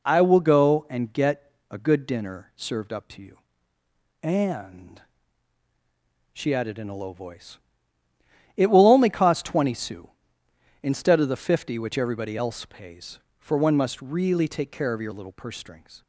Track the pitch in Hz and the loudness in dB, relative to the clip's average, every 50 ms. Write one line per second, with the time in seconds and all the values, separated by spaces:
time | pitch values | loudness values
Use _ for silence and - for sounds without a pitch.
0 | _ 139 156 170 180 185 185 180 160 156 147 143 143 143 151 151 151 _ 131 123 | _ 2 2 4 6 6 6 4 6 6 6 6 6 4 2 0 -2 _ -6 -6
1 | 120 110 _ - 139 143 147 - _ _ _ _ _ _ - 104 107 156 151 139 | -6 -6 _ 0 0 0 -2 -4 _ _ _ _ _ _ -18 -6 0 0 0 0
2 | 135 131 131 113 104 95 92 87 85 _ _ _ - - 131 110 104 104 110 104 | 0 -6 -6 -6 -6 -8 -12 -14 -16 _ _ _ -12 -8 -8 -8 -8 _ -12 -14
3 | _ _ - - 98 95 - _ _ _ _ _ _ _ _ _ _ _ _ _ | _ _ -20 -20 -20 -20 -20 _ _ _ _ _ _ _ _ _ _ _ _ _
4 | _ _ _ _ - 160 180 202 202 190 160 110 95 95 90 90 90 - - - | _ _ _ _ -6 -4 -2 -2 -2 -2 -4 -8 -10 -14 -20 -20 -20 -20 -20 -20
5 | _ _ _ _ _ _ _ _ _ _ _ _ _ _ _ _ _ _ _ _ | _ _ _ _ _ _ _ _ _ _ _ _ _ _ _ _ _ _ _ _
6 | _ _ _ _ _ _ _ - - 151 139 127 120 110 104 113 110 101 101 98 | _ _ _ _ _ _ _ -6 -4 -2 -2 -2 -4 -6 -8 -10 -12 -12 -10 -10
7 | 98 95 92 90 95 87 87 90 - - - _ _ _ _ _ _ _ _ _ | -12 -12 -12 -14 -16 -16 -16 -18 -20 -20 -20 _ _ _ _ _ _ _ _ _
8 | _ _ _ _ _ _ _ _ _ _ _ - 190 202 214 185 196 214 247 269 | _ _ _ _ _ _ _ _ _ _ _ 0 2 6 8 8 10 10 8 6
9 | 254 214 - - 190 175 165 - - - - 160 143 135 117 - - - 107 85 | 6 2 2 2 2 2 2 2 -4 -4 -2 0 0 0 -4 -6 -10 -14 -14 -16
10 | 87 _ _ _ _ _ _ _ _ _ _ _ _ _ _ _ - 139 139 - | -18 _ _ _ _ _ _ _ _ _ _ _ _ _ _ _ -6 -6 -6 -2
11 | - 185 175 156 151 131 131 - - - 175 156 - - 120 113 113 110 - 139 | 4 4 4 4 4 -2 -2 -6 0 -2 -2 -2 -2 -8 -8 -8 -8 -6 -4 -4
12 | 127 117 120 107 113 107 107 110 120 120 110 - - _ - - 101 90 85 87 | -4 -4 -4 -6 -8 -8 -6 -6 -6 -6 -8 -10 -18 _ -18 -20 -20 -20 -18 -20
13 | - - - - _ _ _ _ _ - 156 143 151 156 151 143 135 117 - - | -20 -20 -20 -20 _ _ _ _ _ -4 -2 0 2 2 2 2 0 -2 -6 -12
14 | 135 131 147 175 185 185 180 170 165 151 - - 143 135 - - 151 123 117 107 | -14 -8 -6 -4 -2 0 0 0 -2 -4 -4 -8 -8 -8 -8 -8 -6 -6 -6 -6
15 | 110 107 98 104 98 95 - - - 120 - - - - 85 80 78 _ - - | -8 -10 -10 -12 -14 -16 -16 -14 -14 -14 -14 -14 -18 -18 -20 -20 _ _ -20 -20
16 | _ | _